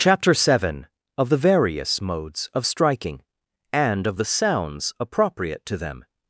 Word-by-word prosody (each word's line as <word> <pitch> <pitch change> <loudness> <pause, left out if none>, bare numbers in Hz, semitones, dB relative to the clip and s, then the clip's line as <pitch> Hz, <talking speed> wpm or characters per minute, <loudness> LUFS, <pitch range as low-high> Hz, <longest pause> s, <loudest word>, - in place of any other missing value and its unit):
CHAPTER 190 -2 +6
seven. 95 - +2 0.3
OF 135 -2 +1
THE 155 - +4
VARIOUS 160 - +2
MODES 80 -4 -6
OF 130 -2 -1
STRIKING, 120 - 0 0.5
AND 110 -9 +1
OF 105 -3 -2
THE 110 - -2
SOUNDS 85 - 0
APPROPRIATE - - -2
TO - - -5
THEM. - - -10
110 Hz, 145 wpm, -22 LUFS, -, 0.5 s, CHAPTER